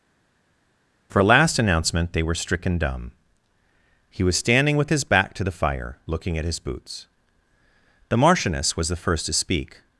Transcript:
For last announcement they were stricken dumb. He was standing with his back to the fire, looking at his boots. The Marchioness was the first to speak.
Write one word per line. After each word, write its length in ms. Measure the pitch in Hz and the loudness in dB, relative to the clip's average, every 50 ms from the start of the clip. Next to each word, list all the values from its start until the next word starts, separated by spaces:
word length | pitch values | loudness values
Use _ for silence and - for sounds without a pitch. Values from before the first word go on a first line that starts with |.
| _ _ _ _ _ _ _ _ _ _ _ _ _ _ _ _ _ _ _ _ _ _ | _ _ _ _ _ _ _ _ _ _ _ _ _ _ _ _ _ _ _ _ _ _
For 140 | - 104 95 | 2 4 6
last 340 | 101 117 135 160 165 - - | 6 6 6 4 2 2 2
announcement 540 | 117 104 85 80 78 - - 85 85 85 - | 2 4 2 2 0 0 0 -2 -2 0 -2
they 100 | 82 80 | -2 -2
were 180 | 80 85 - | -2 -2 -4
stricken 360 | - - 92 82 - 95 87 | -2 -4 -4 -2 -2 -2 -2
dumb. 340 | 85 80 69 65 62 58 60 _ _ _ _ _ _ _ _ _ _ _ _ _ _ _ _ _ _ _ _ | 0 -2 -4 -4 -6 -12 -14 _ _ _ _ _ _ _ _ _ _ _ _ _ _ _ _ _ _ _ _
He 140 | _ - 90 | _ -2 0
was 140 | 90 87 | 0 0
standing 400 | - - - 117 131 143 147 147 | 0 0 2 4 4 4 4 2
with 120 | 147 147 - | 0 0 0
his 140 | 165 143 131 | -2 -2 0
back 300 | _ 104 92 - - - | _ 2 2 2 0 -4
to 100 | - 98 | -6 -6
the 80 | 95 | -6
fire, 460 | - - - 71 69 64 60 60 64 _ _ | -4 -2 -2 -2 -2 -4 -8 -10 -14 _ _
looking 300 | - 80 80 - 95 82 | -8 -8 -6 -4 -4 -4
at 80 | 80 80 | -4 -4
his 160 | 85 82 - | -4 -6 -6
boots. 440 | _ 69 60 - _ - - - - _ _ _ _ _ _ _ _ _ _ _ _ _ _ _ _ _ _ _ _ | _ -10 -10 -10 _ -16 -18 -18 -18 _ _ _ _ _ _ _ _ _ _ _ _ _ _ _ _ _ _ _ _
The 80 | _ 120 | _ 0
Marchioness 640 | 117 135 165 180 175 - 107 80 69 69 - - | 2 4 4 4 2 0 -4 -4 -2 -4 -4 -4
was 100 | - 82 | -4 -4
the 80 | 80 87 | -4 -4
first 300 | 80 - 101 85 78 - | -4 -2 -2 -2 -2 -2
to 80 | - 80 | -4 -4
speak. 480 | - - - 98 73 69 - - - _ _ _ | -4 -2 -2 -2 -2 -2 -6 -16 -20 _ _ _